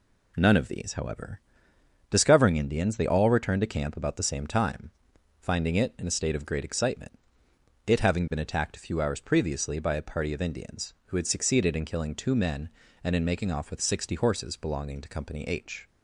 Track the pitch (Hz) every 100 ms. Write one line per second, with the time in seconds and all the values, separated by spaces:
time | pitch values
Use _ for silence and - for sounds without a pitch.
0 | _ _ _ - 92 98 62 - - -
1 | - - - 101 _ _ _ _ _ _
2 | _ 101 - 147 117 80 71 73 98 107
3 | 85 90 110 120 - 95 92 - 73 78
4 | 73 - - 69 73 110 101 - - _
5 | _ _ _ _ - 87 82 87 123 -
6 | 87 - 80 73 73 73 - - 123 -
7 | - _ _ _ _ _ _ _ - 117
8 | 107 87 85 78 78 82 76 - - 82
9 | 73 69 - 160 92 67 - 78 80 76
10 | - 82 76 73 87 64 - - - _
11 | _ 92 82 - - 131 90 78 78 85
12 | 76 76 - 131 90 71 80 _ - _
13 | 90 87 82 87 101 76 - - - 98
14 | - 85 120 98 - - 80 71 73 69
15 | 71 80 73 78 - 85 - - - _